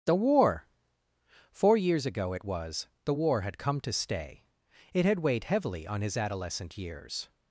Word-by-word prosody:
The 165 - +5
war! 265 +7 +5 0.9
Four 210 +3 +6
years 170 -8 +1
ago 95 -8 -3
it 90 - -7
was, 85 -4 -5 0.2
the 145 - +2
war 145 -6 +2
had 95 -1 -7
come 140 +1 -1
to - - -5
stay. - - -3 0.5
It 180 -1 +3
had 205 -1 +4
weighed 130 -8 +1
heavily 130 - -2
on 105 0 -5
his 105 -2 -2
adolescent 95 -4 -4
years. 85 -4 -8
115 Hz, 170 wpm, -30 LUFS, -, 0.9 s, Four